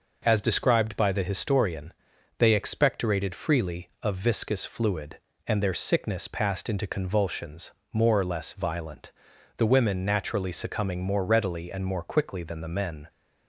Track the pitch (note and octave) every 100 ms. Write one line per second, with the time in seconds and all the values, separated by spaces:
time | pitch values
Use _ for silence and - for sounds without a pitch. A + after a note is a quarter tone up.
0 | _ _ A#2 A2 A2+ - C3+ A#2 A2 -
1 | G2+ F#2+ F#2 G2 - C#3 G#2 D#2 D#2 _
2 | _ _ _ _ A2+ G#2 - - C#3 -
3 | A2+ G2+ F#2+ - - C#3+ F#2 F2 - _
4 | A2 F#2+ A2 G#2+ - G#2 - - A2+ E2+
5 | D2+ - _ _ - G#2+ G2 F2 - E3
6 | - F#2 - - G#2 F#2+ - G#2 G2+ -
7 | F#2 G#2+ G2+ - D#2+ D2+ - _ _ A2
8 | A2+ G#2+ F#2 E2 - - F2 E2+ D#2+ D2
9 | - _ _ - _ - A2 C3 A2+ F#2
10 | F#2+ G#2 - G#2 F#2 - F#2+ - G2+ F2+
11 | F#2 G2+ F#2 A2+ G2+ E2+ E2+ F#2 F#2+ F#2
12 | - - - F#2 E2 E2 E2 F2+ F#2 D2+
13 | D2 _ _ _